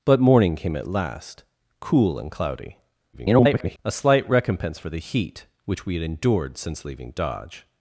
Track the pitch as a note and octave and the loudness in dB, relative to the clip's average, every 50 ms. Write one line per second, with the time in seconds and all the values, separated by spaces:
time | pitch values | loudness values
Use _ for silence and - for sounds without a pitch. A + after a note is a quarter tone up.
0 | _ C#3+ C3+ B2 C3 B2+ C3 A#2+ G#2 F2 D#2+ D#2+ - F2+ D#2 C#2 G1+ A#1 F#2 G2+ | _ 4 4 6 6 6 8 8 6 4 0 -2 -4 -4 -4 -4 -6 -4 -4 -4
1 | F2+ C#2+ A1 - - - - - _ _ _ _ _ _ _ _ - - E3+ C#3+ | -4 -4 -8 -12 -16 -18 -20 -20 _ _ _ _ _ _ _ _ -4 0 2 4
2 | A2 F2+ D2 A1 A#1 D#2 - - E2+ D2 C2 B1+ - - - _ _ _ _ _ | 4 2 0 -4 -8 -12 -8 -6 -6 -6 -6 -8 -12 -16 -18 _ _ _ _ _
3 | _ _ _ - A#1+ F#2+ A2+ C3 B2 C#3+ - - - - - - _ G#2+ - - | _ _ _ -6 0 4 6 6 6 6 4 0 -4 -6 -8 -6 _ -6 -6 0
4 | - C#3+ C#3 C#3 - - B2 B2 - A#2 F#2+ F2 - E2 D#2 - - E2 D2+ E2+ | 2 4 4 4 2 2 0 2 2 0 -4 -4 -4 -8 -8 -8 -10 -8 -8 -8
5 | - - - B2+ F2+ A#1+ _ - - _ _ _ _ - F#2+ - - G2+ F2+ E2 | -8 -4 -4 -2 -4 -4 _ -18 -20 _ _ _ _ -6 -6 -6 -4 -6 -6 -4
6 | E2 D#2+ E2+ D#2 - B2+ A2 F2+ D2 C2 C2+ - - E2+ D#2 - - D2 C2+ B1 | -4 -6 -6 -2 0 0 0 0 -2 -6 -10 -10 -10 -10 -10 -10 -10 -12 -12 -12
7 | B1+ A#1+ - - E2 C#2 A1+ G1+ - - - - _ _ _ _ | -14 -12 -6 -6 -6 -6 -6 -8 -12 -16 -20 -20 _ _ _ _